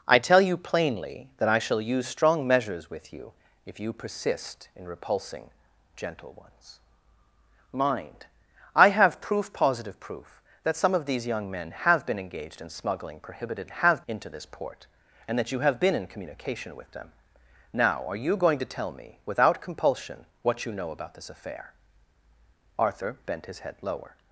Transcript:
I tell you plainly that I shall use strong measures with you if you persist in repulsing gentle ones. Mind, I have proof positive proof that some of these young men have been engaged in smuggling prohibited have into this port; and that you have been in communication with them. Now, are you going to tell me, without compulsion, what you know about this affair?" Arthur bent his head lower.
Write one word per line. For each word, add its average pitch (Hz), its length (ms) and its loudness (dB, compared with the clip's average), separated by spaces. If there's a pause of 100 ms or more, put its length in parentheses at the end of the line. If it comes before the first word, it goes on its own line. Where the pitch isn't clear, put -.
I 123 100 8
tell 180 240 8
you 185 160 2
plainly 143 800 -2
that 110 120 2
I 110 100 6
shall 110 200 0
use 123 280 -2
strong 156 400 2
measures 110 420 2
with - 240 -14
you 64 200 -16 (320)
if 92 140 -14
you 110 140 -6
persist - 800 -6
in 90 120 -14
repulsing 87 640 -6 (440)
gentle 82 380 -12
ones. - 460 -20 (920)
Mind, 131 540 -2 (500)
I 175 140 12
have 196 320 4
proof 208 320 -2
positive 117 460 -2
proof - 420 -14 (220)
that 156 120 0
some 190 200 2
of 156 100 -2
these 123 220 -2
young 107 240 -4
men 85 200 -8
have 170 340 2
been 113 120 -4
engaged 85 440 -10
in 85 80 -12
smuggling 90 500 -6
prohibited 101 540 -10
have 170 380 2
into 107 220 -6
this 76 160 -12
port; - 420 -14 (400)
and 120 120 0
that 117 140 -2
you 127 80 -2
have 135 180 2
been 180 160 4
in 98 140 -4
communication 90 680 -10
with 62 160 -16
them. - 220 -14 (600)
Now, 92 320 2
are 92 120 -4
you 147 180 -2
going 165 240 2
to 127 160 -6
tell 98 160 -4
me, 58 340 -18
without 123 360 4
compulsion, - 640 -2 (140)
what - 240 0
you 113 80 -6
know 90 180 -6
about 78 240 -12
this - 140 -16
affair?" - 460 -14 (1000)
Arthur 107 360 0
bent 85 320 -8
his 95 140 -12
head - 220 -12
lower. - 360 -8 (140)